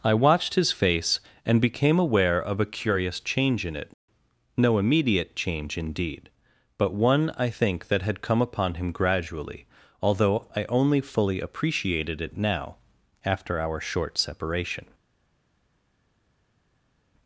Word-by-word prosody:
I 110 -1 +4
watched 150 +9 +4
his 180 -4 +4
face 85 -3 +2 0.3
and 115 0 +4
became 145 +7 +3
aware 95 - +3
of 100 0 -4
a 105 - +3
curious 100 -4 -2
change 130 -8 0
in 80 - -7
it, 75 - -9 0.7
no 120 -3 +4
immediate 110 - +2
change 75 -4 -4
indeed, 80 +1 -6 0.5
but - - +2
one, 130 +10 +3
I 125 -1 0
think, 95 -6 -2
that 100 -2 +1
had 105 -1 -3
come 115 +1 +1
upon 95 -7 -1
him 90 0 -5
gradually, 85 -5 -2 0.3
although 100 +1 +2
I 105 - -1
only 135 +4 +3
fully 105 -9 -1
appreciated 85 - -2
it 80 - -7
now, 105 -3 -2 0.5
after 95 -3 -2
our 80 -1 -3
short - - -4
separation. 85 +2 -2
100 Hz, 130 wpm, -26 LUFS, 85-120 Hz, 0.7 s, I